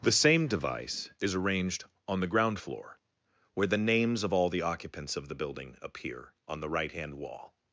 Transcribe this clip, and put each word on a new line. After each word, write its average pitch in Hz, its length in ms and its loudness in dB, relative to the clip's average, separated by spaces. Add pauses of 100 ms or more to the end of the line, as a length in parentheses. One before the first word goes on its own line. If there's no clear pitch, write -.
The 117 80 6
same 160 360 6
device 67 640 -4 (100)
is 98 140 0
arranged 92 500 0 (220)
on 95 140 0
the 92 60 0
ground 110 300 2
floor, 60 460 -10 (520)
where 98 140 2
the 104 100 4
names 113 460 4
of 98 100 0
all 90 160 6
the 87 120 0
occupants 82 560 -4
of 71 100 -6
the 69 80 -8
building 67 460 -8
appear - 540 -12 (120)
on 78 140 -6
the 76 80 -6
right 80 240 -2
hand 73 220 -8
wall. 69 380 -12 (200)